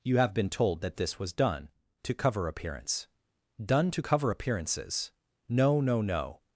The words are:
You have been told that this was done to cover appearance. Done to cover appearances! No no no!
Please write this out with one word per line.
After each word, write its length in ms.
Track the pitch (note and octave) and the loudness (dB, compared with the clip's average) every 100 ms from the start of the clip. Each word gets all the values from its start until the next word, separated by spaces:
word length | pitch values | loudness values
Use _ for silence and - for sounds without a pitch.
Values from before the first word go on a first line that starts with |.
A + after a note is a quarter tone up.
You 140 | B2+ B2+ | 2 4
have 160 | B2 | 4
been 160 | G2 G2 | 2 -2
told 320 | - A2 E2 | 2 0 2
that 160 | F#2 - | -4 -2
this 220 | F2+ - | -4 -4
was 140 | G2 | -8
done 360 | - C3 D2 D2 _ _ _ | 0 0 0 -10 _ _ _
to 100 | - | -6
cover 340 | B2 C3+ G#2 E2 | 0 0 0 -4
appearance. 580 | - E2 C2 - - - _ _ _ _ - | -4 -8 -8 -6 -8 -8 _ _ _ _ -12
Done 260 | G#2 C3+ F3+ | 0 2 2
to 120 | E3 | -2
cover 300 | - D3 C3+ | 0 2 2
appearances! 840 | G2 - G#2 D#2 - - - - _ _ _ - | -2 -2 -2 -2 -6 -6 -8 -8 _ _ _ -2
No 320 | A#2+ C3+ D3 | 2 4 4
no 200 | C3+ A#2 | 2 2
no! 400 | G#2 E2+ C2+ - _ | 2 0 -2 -10 _